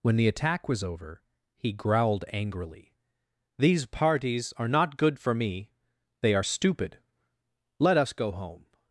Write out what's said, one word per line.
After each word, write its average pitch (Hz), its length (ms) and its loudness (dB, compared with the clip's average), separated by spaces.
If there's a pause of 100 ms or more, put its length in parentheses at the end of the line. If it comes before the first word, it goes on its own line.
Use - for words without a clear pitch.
When 113 140 2
the 113 120 4
attack 156 400 -2
was 110 160 -2
over, 82 380 -10 (340)
he 117 160 -4
growled 107 580 2
angrily: 95 640 -8 (640)
"These 156 280 2
parties 127 680 -2
are 117 140 -4
not 147 300 0
good 151 220 2
for 123 160 0
me; 104 360 -4 (500)
they 107 120 4
are 98 100 2
stupid. - 580 -2 (800)
Let 175 180 4
us 143 160 2
go 110 180 -2
home." 90 360 -12 (240)